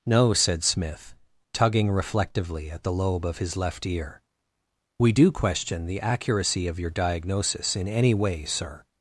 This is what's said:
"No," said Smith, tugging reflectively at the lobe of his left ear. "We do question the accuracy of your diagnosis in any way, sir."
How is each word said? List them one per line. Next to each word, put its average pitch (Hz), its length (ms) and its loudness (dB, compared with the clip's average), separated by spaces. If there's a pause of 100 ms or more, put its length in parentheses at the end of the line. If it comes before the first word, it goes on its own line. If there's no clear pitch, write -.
"No," 117 280 4
said 85 300 0
Smith, - 520 -4 (380)
tugging 110 380 2
reflectively 87 800 -2
at 85 140 -12
the 92 80 -2
lobe 90 340 0
of 85 140 -4
his 90 200 -4
left 92 280 -4
ear. 85 360 -6 (800)
"We 117 120 8
do 147 200 8
question 87 540 -2
the 92 160 -6
accuracy 104 640 0
of 87 120 -4
your 85 100 -4
diagnosis 87 840 -2
in 95 120 -2
any 117 260 4
way, 95 320 0
sir." - 380 -8 (180)